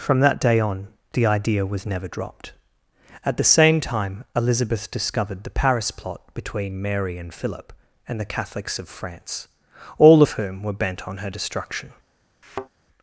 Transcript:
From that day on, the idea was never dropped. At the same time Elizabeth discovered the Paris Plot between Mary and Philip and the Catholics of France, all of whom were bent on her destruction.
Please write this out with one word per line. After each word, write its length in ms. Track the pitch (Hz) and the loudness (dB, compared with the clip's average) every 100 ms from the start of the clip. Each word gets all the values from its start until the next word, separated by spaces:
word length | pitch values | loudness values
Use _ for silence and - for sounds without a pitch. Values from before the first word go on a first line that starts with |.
From 180 | - 131 | 2 4
that 200 | 139 135 | 4 4
day 220 | 123 113 | 2 4
on, 260 | 107 95 101 _ _ | 2 -4 -8 _ _
the 140 | - 113 | 0 2
idea 400 | 104 104 104 98 | 2 0 0 -2
was 200 | 101 - | -4 -4
never 220 | 92 92 | -6 -6
dropped. 460 | - 98 - - - _ _ _ _ _ - 139 | -8 -10 -12 -20 -20 _ _ _ _ _ -8 -6
At 100 | 127 | 0
the 80 | |
same 380 | 135 - 160 160 | 2 6 6 4
time 420 | - 117 98 98 - | 0 -4 -4 -6 -6
Elizabeth 560 | 117 120 117 113 110 - | -2 0 0 0 -2 -4
discovered 540 | 113 - - 101 95 | -6 -4 -4 -4 -6
the 60 | 104 | -4
Paris 420 | - 135 123 - | 0 2 0 -2
Plot 300 | - - 92 _ | -8 -10 -10 _
between 480 | - - 113 98 95 | -10 -6 -6 -6 -4
Mary 360 | 101 101 95 87 | -2 -2 -2 -6
and 160 | 87 | -10
Philip 400 | - 117 - - - _ _ - | -6 -6 -6 -14 -20 _ _ -8
and 140 | 113 | -6
the 120 | 104 | -4
Catholics 460 | - 101 113 104 - | -6 -6 -8 -8 -10
of 100 | 92 | -10
France, 600 | - 92 85 - - - _ _ - - - | -12 -12 -12 -12 -14 -14 _ _ -20 -20 8
all 240 | 156 160 | 10 10
of 120 | 147 | 8
whom 320 | - 101 95 | 4 -6 -6
were 200 | 104 101 | -6 -2
bent 240 | 98 90 - | -4 -4 -10
on 160 | 98 | -8
her 60 | 101 | -8
destruction. 640 | 95 - - - - 131 - _ _ _ _ - - - _ _ _ | -8 -8 -8 -8 -10 -10 -20 _ _ _ _ -12 -10 -10 _ _ _